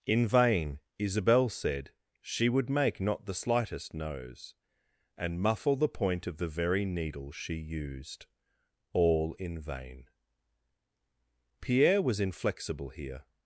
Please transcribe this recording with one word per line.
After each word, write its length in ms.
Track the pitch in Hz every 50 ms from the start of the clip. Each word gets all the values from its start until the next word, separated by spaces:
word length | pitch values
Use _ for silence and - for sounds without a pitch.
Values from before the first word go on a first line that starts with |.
| _
In 220 | - 110 117 120
vain 520 | 107 117 123 123 120 110 87 78 73 71 69 _ _ _
Isabel 520 | - 104 98 92 107 92 113 117 127 131 117
said 420 | - - - 78 69 71 69 - _ _ _ _ _ _
she 280 | _ - - - 117 120
would 200 | 120 135 123 123
make 300 | 139 143 143 123 - -
not 260 | 95 104 101 - -
the 80 | 98 90
slightest 600 | - - - 117 120 117 - 82 71 - - -
nose, 600 | 78 78 78 73 65 62 62 62 - - - - _ _ _ _ _ _ _ _ _ _ _ _
and 240 | - 92 85 85 87
muffle 340 | 95 110 110 - - 147 139
the 140 | 131 151 -
point 380 | - - 104 95 90 87 -
of 100 | 95 78
the 100 | 78 90
very 380 | 82 76 82 85 87 92 98 101
needle 460 | 95 90 87 82 78 69 71 69 71
she 240 | - - - - 82
used. 720 | 80 78 78 80 78 73 69 67 65 71 - - _ - _ _ _ _ _ _ _ _ _ _ _ _ _ -
All 400 | 92 87 85 82 80 80 82 -
in 240 | - 95 87 85 80
vain. 480 | 73 73 69 65 65 64 64 64 64 _ _ _ _ _ _ _ _ _ _ _ _ _ _ _ _ _ _ _ _ _ _ _ _ _ _ _ _ _ _ _
Pierre 400 | - - 123 127 143 170 190 202
was 180 | 175 135 107 98
inflexible 720 | 101 95 90 - - 107 - - - - 78 71 71 65
here. 360 | 65 76 71 65 65 69 - _ _ _ _